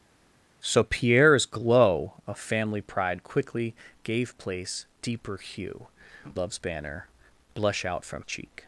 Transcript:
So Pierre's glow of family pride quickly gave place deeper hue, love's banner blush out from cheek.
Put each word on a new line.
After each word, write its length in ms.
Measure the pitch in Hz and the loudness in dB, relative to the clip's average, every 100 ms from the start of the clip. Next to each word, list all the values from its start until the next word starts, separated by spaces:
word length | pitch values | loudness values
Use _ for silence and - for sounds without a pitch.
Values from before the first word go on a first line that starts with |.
| _ _ _ _ _ _ | _ _ _ _ _ _
So 200 | - 117 | 0 2
Pierre's 600 | 107 - 120 120 151 135 | 2 0 4 8 8 6
glow 680 | - 110 117 123 110 80 90 - - | 2 -4 4 6 6 4 -2 -10 -12
of 100 | 101 | -12
family 420 | - 110 107 104 | -2 -2 0 -4
pride 440 | - - 92 90 | -4 -4 -2 -4
quickly 500 | - 139 - 120 117 - - _ | -4 -4 -4 -6 -6 -8 -20 _
gave 340 | - 113 123 - | -4 -2 -4 -6
place 460 | - 90 95 - - _ | -8 -6 -8 -10 -14 _
deeper 380 | - 113 - 98 | -8 -6 -8 -12
hue, 460 | - - 92 - - _ - - - 80 | -12 -10 -10 -10 -18 _ -20 -20 -12 -6
love's 220 | 90 - | -6 -6
banner 480 | 92 80 73 80 - _ _ _ _ | -6 -6 -8 -12 -14 _ _ _ _
blush 320 | - 104 98 | -2 0 0
out 200 | 92 85 | -4 -6
from 180 | - - | -8 -14
cheek. 380 | - - - - | -10 -12 -12 -18